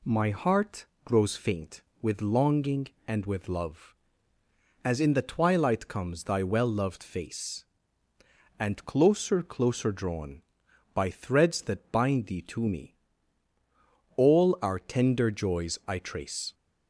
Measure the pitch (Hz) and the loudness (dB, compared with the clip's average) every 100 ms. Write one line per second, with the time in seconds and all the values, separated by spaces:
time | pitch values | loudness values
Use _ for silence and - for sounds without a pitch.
0 | - 110 107 98 180 196 208 - - _ | 0 0 0 0 0 0 0 -10 -20 _
1 | - 117 104 - - 85 82 - _ _ | 2 4 4 0 -4 -4 -8 -18 _ _
2 | 110 101 104 117 143 147 143 139 135 _ | -4 -2 0 2 2 2 0 -4 -6 _
3 | - 110 98 98 - 90 85 80 - _ | -6 -4 -2 -6 -4 -4 -6 -10 -20 _
4 | _ _ _ _ _ _ _ _ 127 123 | _ _ _ _ _ _ _ _ -2 2
5 | 151 135 - - 170 185 143 113 - 107 | 2 2 -2 0 2 4 2 0 -4 -6
6 | 90 85 - 98 95 110 123 104 95 - | -6 -8 -2 -2 0 0 0 0 -4 -6
7 | - 92 76 - - - _ _ _ _ | -10 -10 -8 -10 -10 -12 _ _ _ _
8 | _ _ _ _ _ - 104 104 - 135 | _ _ _ _ _ -6 -4 -4 -4 4
9 | 175 208 - 185 175 - 123 120 113 92 | 4 4 -2 -2 -2 0 0 0 -4 -4
10 | 92 82 73 71 _ _ _ _ _ - | -6 -6 -8 -14 _ _ _ _ _ -2
11 | 95 - - 135 170 - - 98 _ 113 | -2 -4 0 4 4 2 -6 -6 _ 0
12 | 131 139 104 90 - - 113 82 73 _ | 0 0 -2 -8 -6 -4 -2 -4 -8 _
13 | _ _ _ _ _ _ _ _ _ _ | _ _ _ _ _ _ _ _ _ _
14 | _ - 135 160 180 - 101 95 - 127 | _ 4 6 8 4 2 -2 -4 -4 2
15 | 127 123 117 104 101 87 85 - - 92 | 2 4 0 0 -2 -2 -4 -6 -6 -6
16 | - - 71 - - _ _ _ | -6 -10 -8 -10 -12 _ _ _